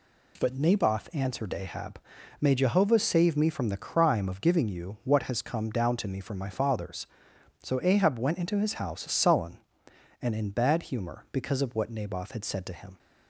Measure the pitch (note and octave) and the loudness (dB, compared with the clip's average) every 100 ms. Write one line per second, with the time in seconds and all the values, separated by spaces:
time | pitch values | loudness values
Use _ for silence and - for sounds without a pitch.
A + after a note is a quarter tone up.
0 | _ _ _ - B2+ C3 D#3 G3+ C3+ G#2+ | _ _ _ -2 -2 2 2 4 4 0
1 | - D3+ C3+ - G#2 F2+ F#2+ F#2 F#2+ - | -4 -2 -2 -2 -4 -4 -4 -6 -8 -12
2 | _ - - - D3 B2+ B2+ D#3+ G3+ A3+ | _ -20 -20 0 2 4 4 4 4 2
3 | - E3 F3 D3 D#3 - A#2+ G2 - D#3+ | 4 4 4 4 0 0 -2 -2 -2 2
4 | E3 A2+ F#2+ F#2+ E3 F3+ A2 F2+ F2+ G2+ | 4 4 0 0 2 2 0 -2 -6 -8
5 | B2+ C#3+ - A#2+ - A2+ A2 A2+ A#2+ A#2+ | 2 2 2 -6 -4 -4 -2 0 0 0
6 | G2+ F#2+ - G2 F#2+ - C#3 A2+ E2+ - | -4 -6 -6 -6 -6 -2 0 0 -4 -10
7 | - _ _ _ _ _ - C3 F3+ G3+ | -14 _ _ _ _ _ -4 0 4 4
8 | F#3 A#2+ B2+ F3 F3 G#3 G#3 - F2 - | 4 2 -2 -2 -2 -2 -2 -2 -6 -6
9 | - - F3 C#3+ E2 E2 _ _ - - | -6 0 4 4 0 -12 _ _ -20 -20
10 | - _ B2 A2 G#2 G#2 B2+ E3 - B2 | -20 _ -4 -2 -2 0 2 2 -2 -6
11 | F2+ - - C3+ - C3 C3 A2 G#2+ A2+ | -6 -10 -6 -6 -2 -2 0 -2 -2 -4
12 | G#2 F#2+ F#2 A2 - G2 F2+ E2+ F#2+ F#2+ | -4 -4 -6 -8 -4 -6 -6 -10 -12 -16
13 | _ _ | _ _